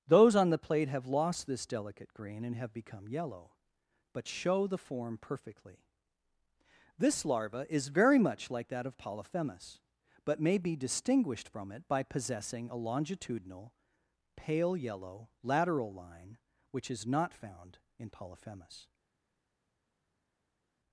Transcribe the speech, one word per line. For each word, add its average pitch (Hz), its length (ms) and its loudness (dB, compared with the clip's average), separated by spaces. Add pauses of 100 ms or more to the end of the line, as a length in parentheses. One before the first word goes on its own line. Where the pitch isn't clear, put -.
Those 214 280 10
on 190 140 6
the 160 80 4
plate 156 320 0
have 131 160 -4
lost 151 420 0
this 127 180 -4
delicate 104 480 -8
green 107 300 -10
and 120 120 -4
have 117 180 -8
become 107 340 -14
yellow, 113 480 -8 (580)
but 123 140 -8
show 196 400 0
the 185 100 -2
form 117 400 -6
perfectly. - 680 -12 (1120)
This 220 260 2
larva 120 460 -2
is 143 180 0
very 220 320 8
much 139 320 2
like 120 160 -4
that 123 180 -6
of 131 120 -8
Polyphemus, 107 800 -6 (460)
but 147 160 0
may 170 160 4
be 175 180 -2
distinguished 143 760 0
from 98 220 -10
it 120 160 -14
by 135 160 0
possessing 120 680 -6
a 120 80 -10
longitudinal 117 960 -6 (640)
pale 170 420 -2
yellow 104 520 -8 (140)
lateral 139 500 2
line, 90 440 -18 (340)
which - 180 -8
is 110 160 -6
not 143 280 0
found 90 460 -18 (180)
in 110 120 -14
Polyphemus. 92 800 -16 (2000)